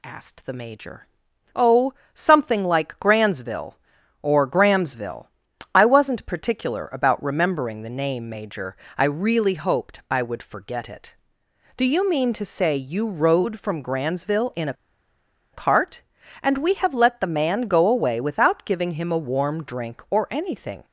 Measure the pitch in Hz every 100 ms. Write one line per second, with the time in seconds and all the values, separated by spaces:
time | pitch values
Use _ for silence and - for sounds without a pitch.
0 | - 110 - - - 127 117 110 - -
1 | _ _ _ _ _ - 240 233 262 _
2 | _ - - 311 - 208 185 165 156 -
3 | 196 220 214 147 120 95 76 _ _ _
4 | _ _ 147 147 131 170 202 190 165 117
5 | 98 58 - _ _ _ - 190 220 277
6 | 277 240 - 170 - 220 143 104 78 127
7 | 139 120 139 147 180 170 120 107 110 127
8 | 139 127 117 110 107 107 92 - - -
9 | 147 147 208 233 202 165 170 139 - -
10 | _ 131 120 117 - 104 101 120 113 -
11 | - _ _ _ _ _ _ - 254 320
12 | 403 302 247 220 202 - 170 143 131 180
13 | 220 170 160 170 220 214 220 165 131 131
14 | 147 175 - 208 247 - 151 - _ _
15 | _ _ _ _ _ - - 165 359 -
16 | _ _ - - - 269 320 392 370 262
17 | 240 - 180 156 156 208 233 175 180 240
18 | 139 117 143 175 262 403 - 175 175 156
19 | 170 165 139 131 143 160 147 123 117 -
20 | - 202 202 277 381 220 - 95 -